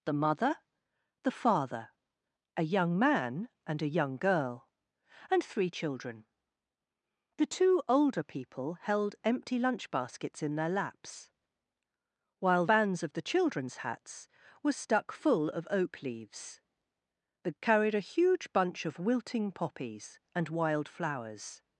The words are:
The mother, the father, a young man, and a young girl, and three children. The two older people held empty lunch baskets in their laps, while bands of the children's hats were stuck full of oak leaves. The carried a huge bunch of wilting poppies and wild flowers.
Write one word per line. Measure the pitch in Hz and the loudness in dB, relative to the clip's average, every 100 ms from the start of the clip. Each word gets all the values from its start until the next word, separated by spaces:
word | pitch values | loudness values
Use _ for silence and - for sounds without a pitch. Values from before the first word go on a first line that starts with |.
The | - | 0
mother, | 147 151 151 247 320 _ _ _ _ _ _ | 2 2 2 0 -2 _ _ _ _ _ _
the | - - | -4 2
father, | 240 185 135 120 110 _ _ _ _ _ _ - | 2 2 0 -6 -10 _ _ _ _ _ _ -4
a | |
young | 160 196 170 175 | 0 2 2 4
man, | 269 247 123 135 233 _ - | 4 2 0 -6 -10 _ -8
and | 151 | -4
a | 151 | -2
young | 165 143 131 | 0 0 0
girl, | 190 180 127 123 _ _ _ _ _ - - | 2 2 0 -6 _ _ _ _ _ -20 0
and | 370 | 0
three | - - 185 | 0 -2 -2
children. | - 156 131 127 110 - _ _ _ _ _ _ _ _ _ _ - | -2 -4 -4 -8 -12 -20 _ _ _ _ _ _ _ _ _ _ -4
The | |
two | 302 - 370 370 - | -2 4 4 4 4
older | 269 294 196 | 4 4 0
people | - 147 127 - 135 175 | -6 -8 -10 -8 -8 -6
held | - 208 208 - | -2 -2 -2 -2
empty | 220 240 - 254 | -2 -2 -2 -2
lunch | 254 220 - | 0 -2 -4
baskets | 139 127 - 143 - | -4 -4 -8 -10 -4
in | 151 | -4
their | 151 160 | -2 -2
laps, | 196 147 - - - - _ _ _ _ _ _ _ _ _ _ _ | -2 -4 -10 -20 -18 -20 _ _ _ _ _ _ _ _ _ _ _
while | 190 180 | 2 4
bands | 170 220 208 180 | 6 4 4 0
of | 165 | -4
the | - | -6
children's | - 349 349 156 127 - | -2 2 2 0 -6 -6
hats | 127 - - - - _ - - | -8 -8 -12 -20 -20 _ -20 -4
were | 294 - | -2 -2
stuck | - 214 - | 0 0 0
full | - 320 196 151 | -2 2 4 2
of | 170 165 | -2 -2
oak | 202 180 - | -2 -2 -4
leaves. | 135 113 110 - - - _ _ _ _ _ _ _ _ | -8 -8 -12 -16 -16 -18 _ _ _ _ _ _ _ _
The | 180 - | -8 -4
carried | - 214 214 | 2 4 4
a | 208 - | 0 -2
huge | - 359 370 - | 2 4 2 0
bunch | 196 180 - | 0 0 -2
of | 165 156 | -8 -2
wilting | 185 247 - 233 208 | 0 0 0 -4 -4
poppies | - 160 - 123 107 - - _ 175 | -2 -6 -4 -10 -10 -16 -20 _ -4
and | 156 | -2
wild | 165 160 151 147 | 0 2 0 -2
flowers. | - 160 139 113 107 - - _ | -4 -4 -4 -8 -12 -14 -16 _